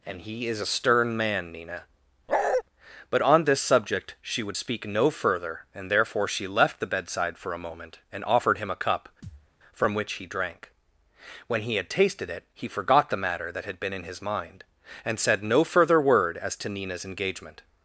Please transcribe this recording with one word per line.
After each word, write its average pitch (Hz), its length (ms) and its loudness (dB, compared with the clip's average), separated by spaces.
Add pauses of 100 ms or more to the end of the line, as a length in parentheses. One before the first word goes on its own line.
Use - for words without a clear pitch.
"And 90 160 -10
he 113 260 -8
is 113 120 -4
a 101 60 -4
stern 120 500 2
man, 104 360 -2
Nina." 85 320 -12 (1300)
But 127 120 2
on 151 240 6
this 139 160 2
subject 107 600 2
she - 220 -4
would 101 140 -6
speak - 320 -6
no 110 240 2
further, 87 540 -2 (100)
and 95 160 -8
therefore 104 360 2
she 98 200 -4
left 110 320 2
the 98 140 -4
bedside 87 440 -4
for 92 160 -6
a 85 60 -6
moment, 82 400 -12 (120)
and 101 140 -8
offered 110 320 4
him 101 140 -6
a - 100 -4
cup, - 280 0 (640)
from 107 200 2
which 104 200 -2
he 92 120 -10
drank. 90 460 -6 (760)
When 113 160 -2
he 113 120 -2
had 92 160 -2
tasted 175 400 0
it 87 140 -8 (100)
he - 120 -8
forgot 139 440 2
the 107 60 0
matter 87 360 -4
that 90 120 -6
had 95 140 -8
been 98 140 -4
in 92 120 -8
his 90 180 -12
mind, 98 420 -6 (400)
and 113 140 -2
said 107 240 2
no 120 220 4
further 165 360 6
word 98 380 4
as 95 180 -6
to - 120 -8
Nina's 95 360 -6
engagement. 92 560 -6 (240)